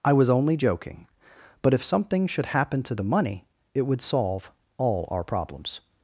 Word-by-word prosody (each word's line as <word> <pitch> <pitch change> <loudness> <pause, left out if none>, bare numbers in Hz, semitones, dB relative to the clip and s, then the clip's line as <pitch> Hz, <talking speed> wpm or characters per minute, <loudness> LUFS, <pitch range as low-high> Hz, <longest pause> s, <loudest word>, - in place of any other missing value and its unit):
"I 140 - +6
was 135 -2 +6
only 140 +6 +4
joking. 125 - -2 0.5
But 135 -1 +5
if 130 - +2
something 190 -2 +1
should - - -2
happen 135 -2 0
to 125 - -5
the 100 - -4
money, 100 -2 0 0.3
it 135 - +2
would 130 -1 -1
solve 95 -9 -1 0.3
all - - 0
our - - -2
problems." - - -5
130 Hz, 180 wpm, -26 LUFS, 120-140 Hz, 0.5 s, I